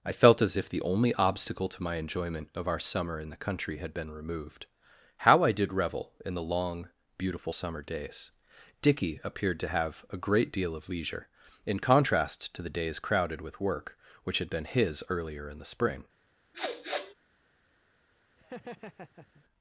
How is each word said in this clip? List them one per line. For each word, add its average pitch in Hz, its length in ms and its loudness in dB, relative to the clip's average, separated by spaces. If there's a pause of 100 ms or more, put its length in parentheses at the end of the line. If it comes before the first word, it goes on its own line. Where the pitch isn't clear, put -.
I 90 80 -4
felt 117 300 10
as 101 160 2
if 95 100 -2
the - 140 -4
only 113 320 2
obstacle - 560 0
to - 140 -8
my 85 120 -2
enjoyment 80 600 -4
of 87 120 -4
our 85 120 0
summer 85 400 -2
in 78 100 -8
the 76 60 -12
country 87 420 -6
had 78 160 -8
been 80 160 -6
removed. 76 560 -8 (520)
How 147 260 6
I 131 80 4
did 98 220 0
revel 90 400 -2 (120)
in 90 80 -4
the 87 80 -2
long, 87 480 -2 (300)
beautiful 90 340 -2
summer 80 320 -4
days! 76 480 -8 (500)
Dicky 92 440 2
appeared 92 340 -2
to 85 80 -4
have 82 440 -2
a 95 60 -6
great 104 360 2
deal 87 220 -2
of 78 120 -10
leisure, 85 420 -6 (360)
in 98 140 -2
contrast 127 760 4
to - 80 -10
the 85 80 -6
days 80 300 -2
crowded 90 420 0
with - 180 -12
work, 92 380 -4 (260)
which 92 140 -4
had 82 140 -4
been 80 140 -4
his 95 440 2
earlier 78 400 -4
in 73 80 -12
the - 80 -14
spring. - 380 -2 (3500)